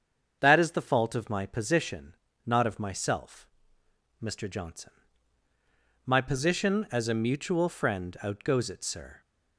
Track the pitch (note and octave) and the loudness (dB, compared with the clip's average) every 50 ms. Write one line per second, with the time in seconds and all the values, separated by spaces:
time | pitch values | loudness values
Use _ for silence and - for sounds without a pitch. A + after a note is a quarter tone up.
0 | _ _ _ _ _ _ _ _ - C#3 D3+ E3 E3+ D#3 - E3 - - C#3+ A#2+ | _ _ _ _ _ _ _ _ 6 8 8 8 6 2 0 -4 0 2 2 2
1 | A2+ - - B2 G#2+ - G#2+ G2 G2 - - A#2+ G#2+ - E3 E3 - - G2+ D#2+ | 2 2 -2 -6 -4 -2 -4 -4 -4 -4 -6 -6 -2 0 0 0 0 -2 -10 -12
2 | C#2+ D2+ - _ _ _ _ _ _ A2+ A#2+ A#2+ A#2+ A2 G2+ - G#2+ G2 F#2 - | -14 -18 -20 _ _ _ _ _ _ 2 2 4 4 2 0 -4 -6 -6 -6 -4
3 | - - A#2 E2+ B1 - - - - _ _ _ _ _ _ _ _ _ _ _ | -2 -2 -2 -4 -4 -14 -20 -20 -20 _ _ _ _ _ _ _ _ _ _ _
4 | _ _ _ _ A#2 G#2+ - - A#2 G2 - G#2 F2 E2 - - - - _ _ | _ _ _ _ -8 -8 -6 -6 -8 -6 -6 -6 -8 -8 -12 -16 -20 -20 _ _
5 | _ _ _ _ _ _ _ _ _ _ _ _ _ _ _ _ _ _ _ _ | _ _ _ _ _ _ _ _ _ _ _ _ _ _ _ _ _ _ _ _
6 | _ B2+ C3 C3 B2+ B2+ C#3+ B2+ C#3 E3+ F3 - - G3+ G3 G#3+ G#3 - - A#2+ | _ 2 2 2 2 2 -4 0 0 0 0 2 0 0 0 0 -2 0 -2 -2
7 | A2+ A#2 A2+ A2+ A2+ A#2+ C3+ C#3+ - - F#3 E3 F3 E3+ - - - B2 G#2 F#2 | 0 0 0 0 2 0 0 -2 -2 -2 0 0 0 0 -2 -2 0 0 0 -2
8 | F2+ F2+ F2+ - - G2+ G#2 - - - C3+ B2+ A2+ - F2 - - - - E2+ | -4 -8 -10 -6 -6 -6 -6 -4 -2 0 0 0 0 -2 -8 -10 -10 -10 -10 -10
9 | - - - - _ _ _ _ _ _ _ | -14 -16 -20 -20 _ _ _ _ _ _ _